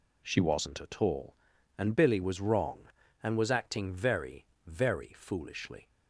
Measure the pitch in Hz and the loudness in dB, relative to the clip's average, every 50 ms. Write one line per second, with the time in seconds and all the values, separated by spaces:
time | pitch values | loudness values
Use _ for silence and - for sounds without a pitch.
0 | _ _ _ _ _ - - - 95 80 76 73 - 69 69 - 76 - - - | _ _ _ _ _ 0 2 2 4 4 2 0 -2 -6 -8 -12 -12 -12 -2 0
1 | 113 95 73 67 58 - _ _ _ _ _ _ _ _ _ - 98 107 113 180 | 0 2 2 -2 -8 -12 _ _ _ _ _ _ _ _ _ -4 -2 0 4 6
2 | 170 135 113 95 90 95 92 92 101 107 110 101 82 69 64 - - - _ _ | 6 6 6 2 0 -2 -2 -2 2 2 4 4 2 0 -6 -12 -18 -20 _ _
3 | _ _ _ _ - 110 110 110 110 107 127 117 - _ - 113 98 95 92 92 | _ _ _ _ -4 -2 0 2 2 2 0 -2 -2 _ -6 -4 -4 -4 -6 0
4 | 101 127 110 87 69 64 67 - _ _ _ _ _ 85 82 82 127 127 98 73 | 0 0 0 0 -2 -8 -12 -16 _ _ _ _ _ -14 -2 0 2 2 2 -2
5 | 58 - - - - - 104 85 - - - - - - - - - _ _ _ | -6 -14 -18 -20 -6 -4 -4 -4 -4 -8 -10 -12 -12 -12 -14 -18 -18 _ _ _
6 | _ | _